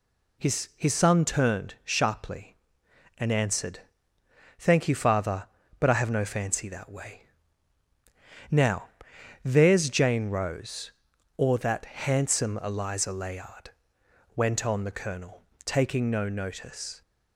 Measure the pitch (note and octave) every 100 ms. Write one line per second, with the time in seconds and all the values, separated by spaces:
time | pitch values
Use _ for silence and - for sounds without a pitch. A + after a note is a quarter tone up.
0 | _ _ _ _ C#3+ - - _ D3+ -
1 | E3+ F3 D#3 - B2 G2+ F#2+ - - -
2 | A2+ G#2+ - F#2 - _ _ _ _ _
3 | _ _ A#2 A2 G#2+ - F#2 - _ _
4 | _ _ _ _ - _ - E3+ D#3 C3+
5 | A#2+ G#2+ G#2 F#2+ - _ _ _ C3+ A2+
6 | A#2 A2 G2+ G#2+ G2 - G2+ F2+ - G2
7 | G#2+ - _ _ _ _ _ _ _ _
8 | _ _ _ - - D3 B2+ G2+ - _
9 | - - - - C3+ C#3 E3 F#3+ D3 -
10 | C3 A#2 G#2+ G2 F#2 D#2 A#2 - - _
11 | _ _ _ - C3 B2 A#2+ A2+ - -
12 | - C3+ C#3 - A2 G#2 G#2 G2+ G2 G2
13 | - F#2+ F#2 F#2 - - - _ _ _
14 | _ _ _ - A#2 A2+ A#2+ G#2 G2+ -
15 | G#2+ F2+ F2+ - _ _ - C#3 C3 C3
16 | A#2+ A2 G2+ G2 F#2+ - - - - -
17 | _ _ _